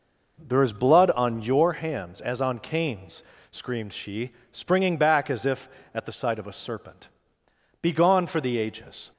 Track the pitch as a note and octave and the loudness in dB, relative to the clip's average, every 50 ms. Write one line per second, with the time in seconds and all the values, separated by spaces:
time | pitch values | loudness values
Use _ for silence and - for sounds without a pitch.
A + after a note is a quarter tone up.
0 | _ _ _ _ _ _ _ - - B2 B2 C3+ C#3 A#2+ G#2 G#2 A#2+ C3 D3+ F3 | _ _ _ _ _ _ _ -20 -6 0 2 2 2 2 2 0 4 6 8 8
1 | F#3 F3+ - B2 B2 A#2+ A2+ A2+ G#2 A2+ C3 C#3+ D#3+ F3 D#3 - E3 D#3+ D3 G#2+ | 8 6 4 0 0 0 -2 -4 -2 0 2 4 4 2 0 -4 -6 -6 -6 -6
2 | F2+ E2+ F2 - - A#2+ B2+ A#2+ C3+ C3 B2 A2+ - - D3+ E3 E3 D3+ A2+ F#2 | -8 -10 -14 -8 -6 -6 -4 -2 -2 -4 -4 -6 -8 -6 -4 -2 -2 -4 -6 -8
3 | F#2 F2 - - _ - - - _ _ - - - - B2 A#2 G#2+ G#2 - - | -12 -18 -18 -20 _ -20 -20 -20 _ _ -18 -12 -8 -6 -6 -6 -6 -8 -10 -12
4 | - G#2 G2 G#2+ A#2+ B2+ _ - _ _ _ - - - F3+ F#3 F#3+ F#3 F3 C#3 | -10 -8 -6 -6 -6 -8 _ -20 _ _ _ -16 0 0 2 2 2 0 2 2
5 | D3+ D#3 D#3+ D3 C#3 - C3+ G#2+ G#2+ C3+ C3 - - - - - - _ - A2+ | 4 4 4 2 2 -2 -4 -2 0 -2 -2 -2 -6 -20 -20 -20 -20 _ -8 -8
6 | - - - - - A#2+ A2+ G#2+ F#2+ G2+ - - - - A#2 G#2 - D#2+ - _ | -8 -8 -10 -4 -2 -2 -2 -4 -6 -12 -12 -12 -10 -10 -10 -10 -12 -18 -20 _
7 | - - _ _ _ _ _ _ _ _ _ _ _ _ _ _ - F3 D3 D3+ | -20 -20 _ _ _ _ _ _ _ _ _ _ _ _ _ _ -2 -2 4 4
8 | E3+ F#3 F#3+ F#3 F3 E3 - D#3+ C3+ B2+ A#2+ A#2 A2 A2 - - G#2 G#2 - - | 6 6 6 4 2 0 -4 -2 -2 0 0 0 -2 -2 -4 -10 -18 -16 -16 -16
9 | - - _ | -18 -16 _